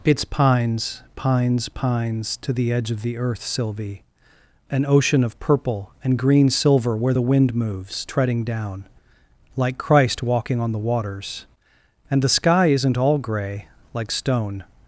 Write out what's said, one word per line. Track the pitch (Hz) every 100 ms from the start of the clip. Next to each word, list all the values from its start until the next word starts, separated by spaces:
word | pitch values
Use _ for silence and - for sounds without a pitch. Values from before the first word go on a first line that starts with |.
It's | - 147
pines, | - - 135 123 117 113 - - -
pines, | - 131 127 123 123 -
pines | - 127 120 117 113 110 -
to | -
the | 123 117
edge | 120 113
of | 110
the | 117 117
earth, | 123 110
Sylvie, | - - 110 107 104 101 _ _ _ _ _ _ _
an | 131
ocean | 139 143 - 139
of | 120 -
purple | - 143 - 104 98 _
and | 131 123
green | 131 143 139
silver | - 147 139 120 110
where | 127
the | 127
wind | 120 139 131
moves, | 113 110 95 95 -
treading | - - 127 117
down, | 113 113 104 98 101 _ _ _ _ _ _ 131
like | 127 127
Christ | - 147 127 -
walking | 120 120 - 123
on | 117
the | 110
waters. | 110 120 104 98 95 - - _ _ _ _ _ _
And | 135
the | 131
sky | - 165 175 175
isn't | 139 131 123
all | 131 151
gray, | 120 107 98 101 - _ _
like | 117 113
stone." | - - 127 104 98 - _